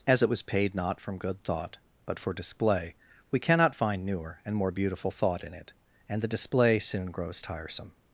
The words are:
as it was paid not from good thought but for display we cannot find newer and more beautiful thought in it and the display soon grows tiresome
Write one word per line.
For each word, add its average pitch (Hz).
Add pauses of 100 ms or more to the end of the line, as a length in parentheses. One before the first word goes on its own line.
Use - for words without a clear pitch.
as 131
it 117
was 117
paid 101
not 90
from 95
good 92
thought 82 (280)
but 82
for -
display 90 (340)
we 135
cannot 165
find 101
newer 85
and 107
more 95
beautiful 95
thought 87
in 82
it - (340)
and 104
the 110
display 113
soon 92
grows 87
tiresome 82 (180)